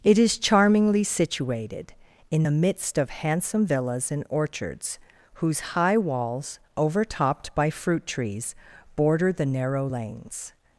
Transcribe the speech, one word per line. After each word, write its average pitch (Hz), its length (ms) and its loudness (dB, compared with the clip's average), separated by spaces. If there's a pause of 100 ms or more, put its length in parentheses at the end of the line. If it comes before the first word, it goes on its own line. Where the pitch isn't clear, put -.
It 202 140 8
is 226 200 4
charmingly 208 640 4
situated, 123 880 -4 (380)
in 156 120 2
the 156 100 2
midst 170 460 0
of 143 120 0
handsome 180 560 -2
villas 127 460 -2
and 147 180 -2
orchards, 139 720 -6 (360)
whose 160 240 0
high 180 380 2
walls, 131 640 -4 (180)
overtopped 151 800 -2
by 151 140 2
fruit 165 360 -2
trees, 113 500 -6 (400)
border 160 360 2
the 160 140 -2
narrow 135 420 -2
lanes. 117 680 -8 (260)